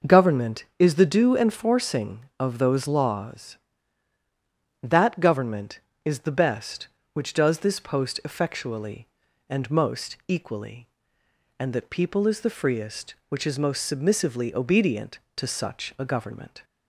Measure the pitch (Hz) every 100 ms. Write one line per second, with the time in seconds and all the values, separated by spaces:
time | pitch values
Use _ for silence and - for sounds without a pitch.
0 | 139 185 185 139 117 110 - _ 180 151
1 | 175 196 247 254 226 - 226 247 - 123
2 | 101 107 123 _ 131 117 131 135 143 147
3 | 127 104 107 - - - _ _ _ _
4 | _ _ _ _ _ _ _ _ 123 165
5 | 226 - 175 139 120 107 101 - _ _
6 | 156 135 160 139 160 107 - - - _
7 | _ 151 131 - 151 160 202 196 - 139
8 | 127 - 147 - 175 - 127 110 107 104
9 | 110 _ _ _ _ 135 120 160 135 117
10 | - - - 180 - 107 107 117 120 _
11 | _ _ _ _ _ _ 131 120 - -
12 | 175 196 208 208 226 - 139 117 107 -
13 | - - _ 143 156 135 147 135 - 139
14 | 160 214 160 117 120 - 123 202 190 107
15 | 110 - _ - 127 - 107 - - -
16 | 131 123 107 110 - - _ _